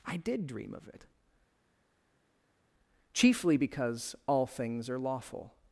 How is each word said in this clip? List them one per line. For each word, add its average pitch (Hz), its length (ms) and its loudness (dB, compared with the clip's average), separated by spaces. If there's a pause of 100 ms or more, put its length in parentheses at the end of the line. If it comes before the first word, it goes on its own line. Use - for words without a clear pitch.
I 175 120 -4
did 208 300 -2
dream 107 260 -8
of - 140 -14
it, - 180 -20 (2000)
chiefly 185 420 6
because 123 640 -2 (100)
'all 135 200 2
things 117 420 -6
are 127 100 -4
lawful. 131 600 -8 (140)